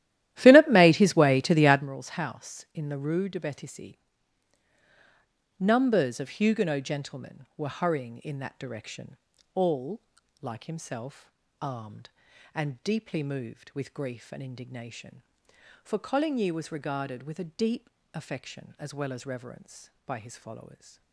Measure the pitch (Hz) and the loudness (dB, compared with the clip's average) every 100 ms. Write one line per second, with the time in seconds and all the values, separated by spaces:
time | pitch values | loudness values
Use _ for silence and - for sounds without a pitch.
0 | _ _ _ - 247 285 311 202 170 156 | _ _ _ 8 12 12 10 8 8 8
1 | 196 170 143 135 - 160 147 139 139 135 | 4 6 4 4 2 4 6 6 2 -12
2 | - - 143 110 - - - - 147 143 | -12 -8 -8 -8 -16 -18 -16 -12 -8 -6
3 | 143 170 196 180 160 131 143 - 98 - | -2 -2 -4 -6 -8 -10 -14 -16 -18 -20
4 | _ _ _ _ _ _ _ _ _ _ | _ _ _ _ _ _ _ _ _ _
5 | _ _ _ _ _ _ 190 240 269 214 | _ _ _ _ _ _ 2 4 4 2
6 | 131 117 135 - 214 220 175 143 135 147 | 2 -4 -10 0 0 2 0 -2 -4 -6
7 | 139 135 123 - 131 - 143 - 180 151 | -6 -14 -16 -20 -20 -10 -8 -2 -2 -2
8 | 120 117 151 139 131 _ 131 110 - - | -6 -14 -10 -8 -10 _ -12 -12 -14 -16
9 | - - _ _ _ - 180 143 131 220 | -16 -20 _ _ _ -2 0 0 -6 -12
10 | _ _ _ _ 131 110 - 160 - 123 | _ _ _ _ -12 -10 -12 -12 -10 -10
11 | 127 - - _ _ _ 147 123 107 110 | -10 -16 -20 _ _ _ -10 -10 -12 -18
12 | 117 _ _ - - - 151 123 - 220 | -20 _ _ -20 -14 -8 -8 -6 -4 -4
13 | - 165 143 139 117 - - 143 131 - | -4 -6 -4 -6 -8 -14 -12 -10 -10 -8
14 | 135 113 - 139 135 123 123 127 117 - | -8 -10 -14 -14 -12 -14 -14 -14 -14 -16
15 | 117 127 _ _ _ _ - - - 208 | -20 -20 _ _ _ _ -20 -20 -8 -8
16 | - 269 320 262 190 165 151 156 147 139 | -2 -2 0 -2 -2 -2 -6 -8 -6 -4
17 | 135 123 139 160 165 - 220 233 _ _ | -6 -8 -10 -10 -12 -4 -2 -2 _ _
18 | _ 160 - 131 - - - - 147 143 | _ -16 -10 -12 -10 -18 -20 -16 -14 -8
19 | 139 127 139 127 120 - - - - _ | -8 -8 -8 -10 -10 -18 -20 -20 -20 _
20 | - 120 120 - - 113 - - - - | -10 -10 -10 -18 -16 -16 -18 -20 -20 -20
21 | _ | _